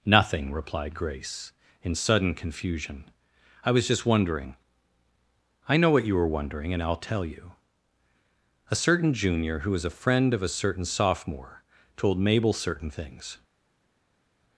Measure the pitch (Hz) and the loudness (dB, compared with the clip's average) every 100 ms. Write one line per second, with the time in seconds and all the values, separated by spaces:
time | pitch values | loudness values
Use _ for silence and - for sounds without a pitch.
0 | 104 104 95 82 69 73 - 78 76 - | 8 6 6 -4 -4 -8 -6 -6 -6 -6
1 | 82 69 - - - _ _ _ 92 80 | -6 -6 -12 -12 -14 _ _ _ -6 -2
2 | - 110 92 80 82 - 92 80 - 73 | 2 2 2 -2 -8 -6 -6 -6 -8 -14
3 | - _ _ _ _ _ 123 123 110 120 | -18 _ _ _ _ _ 2 2 2 0
4 | 117 110 90 78 67 64 _ _ _ _ | 4 4 4 -2 -8 -16 _ _ _ _
5 | _ _ _ _ _ _ - 151 170 143 | _ _ _ _ _ _ 0 4 6 4
6 | 113 92 85 78 71 76 80 90 82 85 | 4 2 2 0 -4 -6 -4 -4 -2 -4
7 | - 110 82 - 87 - _ _ _ _ | -4 -6 -6 -10 -18 -20 _ _ _ _
8 | _ _ _ _ _ _ _ 113 - 175 | _ _ _ _ _ _ _ 0 2 4
9 | 160 117 101 82 80 80 87 92 85 - | 2 2 0 0 -2 -4 -2 -2 -4 -2
10 | - 127 131 113 92 - 101 92 87 - | 0 4 2 0 -2 -2 -4 -2 -6 0
11 | 98 90 - 69 - - _ _ _ - | 2 2 -4 -10 -14 -20 _ _ _ -2
12 | 104 92 98 113 110 101 - 76 78 - | -2 2 2 4 2 0 -4 -6 -8 -10
13 | 73 64 - - _ _ _ _ _ _ | -12 -14 -18 -18 _ _ _ _ _ _
14 | _ _ _ _ _ | _ _ _ _ _